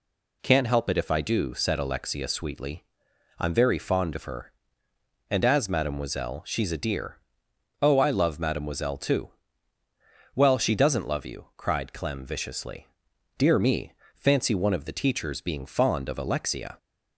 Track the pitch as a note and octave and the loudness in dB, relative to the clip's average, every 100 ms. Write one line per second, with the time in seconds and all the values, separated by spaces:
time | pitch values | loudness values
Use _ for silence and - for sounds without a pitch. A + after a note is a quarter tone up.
0 | _ _ _ _ - C3 A#2+ A#2+ - E2 | _ _ _ _ 2 4 6 2 4 0
1 | - D#2 D2+ A2+ C#2 - - C#2+ C2+ C2 | 2 -2 2 0 0 -2 -2 0 0 -4
2 | - C#2+ C2 - D#2 C#2 C#2 D2+ _ _ | -6 -6 -4 -4 -6 -6 -8 -8 _ _
3 | _ _ _ _ E2+ E2+ B2 E2 - F#2 | _ _ _ _ 0 4 4 2 0 0
4 | F2 D2+ - B1 - _ _ _ _ _ | 0 -4 -8 -10 -12 _ _ _ _ _
5 | _ _ _ G2+ A#2 C#3+ G#2 E2 D2+ C#2+ | _ _ _ 0 2 2 0 0 0 -4
6 | C#2+ - B1 C#2+ - - F#2+ E2 A2+ F2+ | -4 -4 -6 -8 -6 -4 -2 -2 -2 -4
7 | G1+ - _ _ _ _ _ _ D3 C3+ | -6 -14 _ _ _ _ _ _ 4 4
8 | C#3+ G#2+ E2+ D#2 D#2+ D2+ D2 C#2+ D2 C#2+ | 4 2 0 0 -2 -2 -4 -4 -4 -4
9 | - A#2+ - _ _ _ _ _ _ _ | -2 -2 -2 _ _ _ _ _ _ _
10 | _ _ _ - C#3 B2+ - G#2 C#3+ B2+ | _ _ _ 2 4 4 2 4 4 2
11 | B1+ D2 C2 G#1 - - - D2+ C#2 - | -2 -4 -4 -12 -16 -6 -2 -2 -4 -6
12 | D#2+ C2+ C2+ D2+ - - - G1+ _ _ | -6 -6 -6 -6 -6 -8 -10 -14 _ _
13 | _ _ _ _ D3 A#2+ A#2 E2+ G1+ _ | _ _ _ _ 4 6 4 0 -4 _
14 | - _ - C#3 - G2 G2+ F2+ C#2+ - | -20 _ 2 2 2 2 2 0 -4 -2
15 | C3+ - D#2 C#2 - D2 C2+ - B2+ D2+ | -2 -2 -6 -6 -4 -6 -4 0 2 2
16 | C2+ C2+ C#2 C3 - C2 G#1+ - _ _ | -4 -4 -2 -4 -4 -6 -8 -14 _ _
17 | _ | _